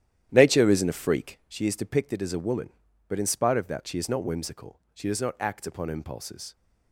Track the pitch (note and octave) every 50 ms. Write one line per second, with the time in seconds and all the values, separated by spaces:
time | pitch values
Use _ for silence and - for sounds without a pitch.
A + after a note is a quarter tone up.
0 | _ _ _ _ _ _ - A#2+ C#3 D3 - C#3+ A#2+ G#2 G2+ F#2 F#2 F2 E2 -
1 | - F2+ E2 C2+ - - - _ _ _ - - G#2+ G#2 G2+ - A2 - - C#3+
2 | C#3 _ - F#2+ G2 F2 F2+ E2+ E2+ A2 B2+ G2+ - - _ _ _ _ _ _
3 | _ _ G2 G2 G#2 G2 - _ A#2 A#2 C3 A#2+ F2+ - D#2+ - _ - - F2
4 | E2 - B2 B2+ F#2 F2 E2 E2+ D#2+ - - - - - - _ _ _ _ -
5 | - G2+ G#2 A2+ B2+ B2 - - G#2 G#2 G2 - - E2+ - - E2+ D#2+ D#2 D#2
6 | D#2 D#2+ C2 A#1 - - - - - - _ _ _ _ _ _ _ _